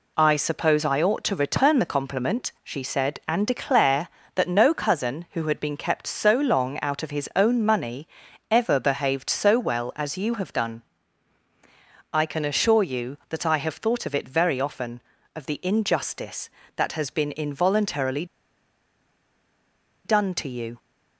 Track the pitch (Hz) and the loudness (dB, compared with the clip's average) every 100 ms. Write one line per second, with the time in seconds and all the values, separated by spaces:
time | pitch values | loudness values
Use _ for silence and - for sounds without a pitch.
0 | _ - 156 151 - 160 160 151 147 139 | _ 2 4 4 -2 0 2 4 2 2
1 | 175 214 - 175 143 - 285 302 180 143 | 2 0 -2 -2 0 2 4 4 2 -2
2 | 135 135 127 240 - _ - 143 127 143 | -2 -4 -2 -2 -6 _ -10 -8 -4 -2
3 | 135 - - 170 208 247 - 254 143 139 | -2 -4 -4 -2 -2 -4 2 4 4 2
4 | 175 _ - - 175 180 262 - - 160 | -2 _ -8 -2 2 6 4 4 0 0
5 | 123 147 175 170 156 147 151 143 - - | 0 -4 -6 -4 -2 -2 -4 -4 -4 -4
6 | - - 208 247 285 147 127 147 143 143 | -4 0 2 2 2 2 0 -2 -4 -4
7 | 147 147 - - 214 247 214 214 120 123 | -4 -6 -2 2 2 2 2 0 -2 -8
8 | 156 - - - _ 233 226 139 139 135 | -12 -20 -20 -20 _ 2 4 2 2 0
9 | 139 135 - - 208 240 185 120 120 - | 0 -2 -4 2 4 4 0 -2 -4 -6
10 | 147 - 214 220 175 135 117 113 _ _ | -6 -4 -4 -4 -4 -2 -4 -6 _ _
11 | _ _ _ _ _ _ _ _ _ - | _ _ _ _ _ _ _ _ _ -20
12 | _ 156 160 165 147 - 233 220 175 127 | _ -2 -2 -2 -2 0 4 4 2 -2
13 | 120 143 _ 160 165 156 151 - 220 240 | -6 -10 _ -4 0 0 -2 -4 -2 -2
14 | - - - 147 175 131 143 - 120 123 | -2 -4 -2 0 2 0 -4 -4 -8 -8
15 | _ _ _ - - 151 180 214 202 156 | _ _ _ -12 -8 -4 0 0 2 -2
16 | - - 107 - - _ - - 151 165 | -2 -10 -10 -10 -14 _ -14 -4 -4 -2
17 | 147 - 147 151 147 139 180 208 208 151 | -4 -2 -4 -4 -6 0 2 2 0 -2
18 | 131 135 180 _ _ _ _ _ _ _ | -2 -4 -8 _ _ _ _ _ _ _
19 | _ _ _ _ _ _ _ _ _ _ | _ _ _ _ _ _ _ _ _ _
20 | - 214 202 175 139 123 117 120 _ _ | 0 0 0 -4 -6 -6 -8 -10 _ _
21 | _ | _